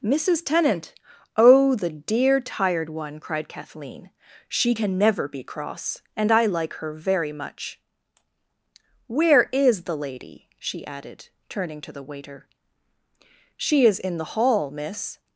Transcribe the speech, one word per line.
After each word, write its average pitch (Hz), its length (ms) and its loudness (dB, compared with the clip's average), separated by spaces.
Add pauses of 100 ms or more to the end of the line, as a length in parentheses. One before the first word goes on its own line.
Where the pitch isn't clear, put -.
"Missus 311 380 0
Tennant? 277 540 0 (420)
Oh, 262 380 8
the 185 160 -2
dear 247 480 2
tired 180 500 -2
one!" 151 300 -8
cried 156 280 -6
Kathleen. 151 600 -14 (400)
"She - 240 0
can 208 260 0
never 208 300 2
be 135 160 -10
cross, - 600 -10 (120)
and 214 160 0
I 226 140 4
like 170 300 -2
her 156 180 -8
very 160 400 -2
much. - 480 -12 (1300)
Where 285 420 4
is 254 320 4
the 160 140 -4
lady?" 131 600 -10
she - 300 -8
added, 139 440 -14 (180)
turning 156 320 -6
to - 100 -14
the 139 120 -12
waiter. 139 440 -12 (1080)
"She 285 300 2
is 202 120 4
in 180 200 -4
the 160 140 -6
hall, 214 380 0
miss." 147 480 -8 (180)